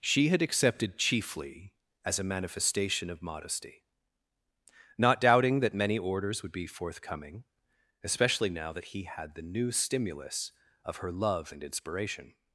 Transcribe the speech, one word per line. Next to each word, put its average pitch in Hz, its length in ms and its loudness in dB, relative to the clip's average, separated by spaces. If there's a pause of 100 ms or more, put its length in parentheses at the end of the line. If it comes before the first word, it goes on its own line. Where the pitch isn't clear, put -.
She 147 260 4
had 170 140 2
accepted 117 560 2
chiefly 95 760 -4 (280)
as - 160 -2
a 98 40 -2
manifestation 95 840 -2
of 85 120 -10
modesty, - 640 -8 (1120)
not 123 240 6
doubting 127 400 8
that 117 120 2
many 104 240 2
orders 98 440 -2
would 87 100 -10
be 87 160 -6
forthcoming, 80 760 -10 (600)
especially 110 460 2
now 80 240 -6
that 87 120 -10
he 98 180 -8
had 78 320 -10
the 80 80 -10
new 113 280 -2
stimulus 87 800 -2 (340)
of - 120 -6
her 90 140 -4
love 92 400 0
and 73 140 -10
inspiration. 76 720 -6 (200)